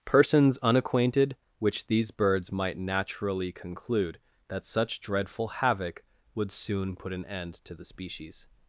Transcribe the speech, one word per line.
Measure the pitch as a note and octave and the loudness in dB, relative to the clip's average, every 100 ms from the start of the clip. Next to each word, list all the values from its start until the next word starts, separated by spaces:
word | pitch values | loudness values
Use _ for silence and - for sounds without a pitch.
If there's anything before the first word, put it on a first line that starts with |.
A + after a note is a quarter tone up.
Persons | - C3+ C#3+ D3+ C#3 B2+ | 4 4 8 8 6 6
unacquainted | A#2+ B2+ - B2+ B2 C#3 C#3 C3 _ _ | 4 4 2 2 2 2 0 -2 _ _
which | G#2+ - - | 0 0 0
these | A2 G#2+ | 0 0
birds | - G2+ F#2+ F2+ | 0 2 2 -2
might | F#2+ F#2 E2 | -4 -2 -4
naturally | F#2 F#2+ F#2+ - G2+ F#2+ F#2 | -2 -2 -2 -4 -2 -2 -4
conclude | - F#2 F2+ - A2+ F2 - _ _ _ | -6 -10 -10 -2 0 0 -4 _ _ _
that | F#2+ - | -8 -2
such | A2 A2+ - | -2 -2 -4
dreadful | - G2 F#2 - - | -4 -2 -2 -6 -6
havoc | - C3 G2+ F2+ - _ _ _ | 0 0 0 -4 -8 _ _ _
would | - G2+ | -4 -4
soon | - - G2 F#2+ F#2 | -4 -4 -2 -2 -6
put | F#2+ | -8
an | F#2 F#2 | -8 -8
end | G2 F2 E2 - | -8 -8 -12 -16
to | E2+ | -14
the | E2+ | -14
species. | - F2+ - D#2+ - - _ | -10 -10 -10 -14 -16 -20 _